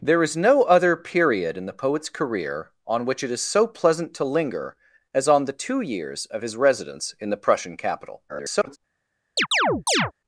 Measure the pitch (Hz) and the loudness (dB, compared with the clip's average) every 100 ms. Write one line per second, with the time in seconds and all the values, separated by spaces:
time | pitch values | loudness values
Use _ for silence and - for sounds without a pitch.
0 | 139 170 156 160 202 285 196 180 180 165 | 4 2 2 2 4 4 6 6 6 0
1 | - 180 160 104 82 90 95 - 135 151 | -2 2 2 2 -2 -4 -10 -4 -2 -2
2 | 156 - 139 107 73 73 82 _ - 117 | -6 -6 -4 -2 -4 -6 -10 _ -4 -2
3 | 120 131 131 120 - 202 220 - 165 165 | -2 -4 -4 -4 0 2 0 2 2 2
4 | 170 - 139 151 147 85 69 _ _ _ | -4 -4 -2 0 -2 -4 -8 _ _ _
5 | _ 135 131 143 135 139 - 269 185 98 | _ 0 4 4 4 -6 -4 -4 -2 -6
6 | 71 71 - 110 113 110 139 113 76 71 | -6 -10 -10 -8 -8 2 2 2 -6 -10
7 | - - 104 101 - 104 90 82 101 82 | -12 -8 -6 -2 2 2 0 -6 -6 -6
8 | - - _ - - - 170 - _ _ | -10 -18 _ -12 -4 -4 -4 -8 _ _
9 | _ _ _ - 960 988 523 311 - - | _ _ _ -6 -4 0 0 0 -2 -2
10 | 185 _ | -2 _